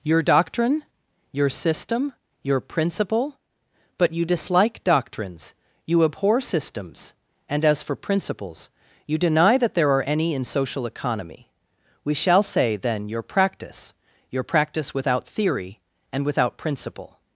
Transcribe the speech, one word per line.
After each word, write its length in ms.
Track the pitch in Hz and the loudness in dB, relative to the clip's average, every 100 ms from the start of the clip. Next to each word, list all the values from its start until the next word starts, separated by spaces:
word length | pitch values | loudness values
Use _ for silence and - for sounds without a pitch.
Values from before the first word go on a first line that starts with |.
Your 200 | 147 165 | 2 2
doctrine? 600 | 160 151 - - 240 302 - _ _ _ _ | 6 4 4 -2 0 0 -4 _ _ _ _
your 160 | 135 139 | -2 -2
system? 640 | - 165 160 - 233 277 _ _ _ | 0 -2 -2 -4 -2 -2 _ _ _
your 180 | 139 135 | -2 -2
principle? 800 | - - 165 - 202 220 285 - _ _ _ _ _ - | -2 -2 -2 -2 -2 0 -2 -8 _ _ _ _ _ 0
but 120 | 175 | 0
you 140 | 165 | 2
dislike 580 | 165 175 - 180 220 - | 0 -2 2 2 2 0
doctrines, 720 | - 147 - - 98 85 - _ _ _ | 2 2 2 -8 -8 -10 -20 _ _ _
you 180 | - 170 | 0 2
abhor 380 | 160 - 196 233 | 2 2 0 0
systems, 720 | 254 160 - 110 90 - - _ _ _ _ | 0 -4 -4 -10 -12 -16 -20 _ _ _ _
and 160 | 147 | 2
as 200 | 151 151 | 2 2
for 120 | - | -4
principles, 720 | 139 - 202 - - 95 82 - _ _ _ | -6 -2 -2 -2 -8 -8 -12 -20 _ _ _
you 140 | - 151 | -4 0
deny 400 | 170 156 180 254 | 2 4 4 4
that 160 | 240 | 2
there 160 | - 147 | 2 2
are 100 | 135 | 2
any 320 | 131 156 165 | 0 -2 -2
in 100 | 139 | -2
social 440 | 123 143 135 143 120 | -2 -2 -2 -4 -8
economy. 640 | - 131 110 85 - - _ _ _ _ _ | -6 -4 -4 -8 -14 -20 _ _ _ _ _
We 120 | 147 | -4
shall 260 | 147 190 180 | -2 4 4
say, 360 | 208 170 123 104 | 4 2 2 0
then, 320 | 120 110 104 | -2 -4 -4
your 120 | 113 | -8
practice, 720 | - - 95 _ - - - _ _ _ _ | -2 0 0 _ -16 -16 -20 _ _ _ _
your 100 | 127 | -6
practice 540 | 123 160 151 160 143 | 0 0 2 -4 -4
without 320 | 139 131 127 - | -4 0 -2 -2
theory 540 | - 202 123 92 104 _ _ _ | -2 -2 -2 -6 -14 _ _ _
and 140 | 135 | -4
without 320 | 143 139 123 - | -2 0 0 -2
principle. 640 | 156 139 - 98 90 _ _ | -6 -6 -8 -12 -18 _ _